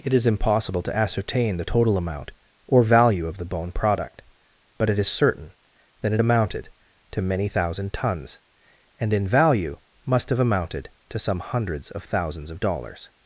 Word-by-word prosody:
It 135 -2 +1
is 125 -1 +4
impossible 105 -4 +1
to - - -5
ascertain 110 0 0
the 85 - -5
total 115 -2 +2
amount 80 -6 -7 0.3
or 125 -1 +6
value 115 -7 +5
of 80 - -8
the 85 - -8
bone 90 -1 -6
product, 105 +2 -2 0.6
but 110 - +1
it 105 -1 +1
is 100 -1 +2
certain - - +2 0.5
that 110 0 -1
it 110 - +3
amounted 115 -3 +2 0.4
to - - -3
many 95 +2 -1
thousand 100 +1 -3
tons, - - -4 0.6
and 110 -2 -2
in 100 -2 +1
value 130 - +3 0.3
must 125 -2 +2
have 130 -2 +1
amounted 105 -9 -1 0.2
to - - -6
some 95 -2 0
hundreds 90 - -5
of - - -9
thousands 80 -2 -4
of 80 - -11
dollars. 85 - -5
100 Hz, 170 wpm, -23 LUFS, 90-115 Hz, 0.6 s, or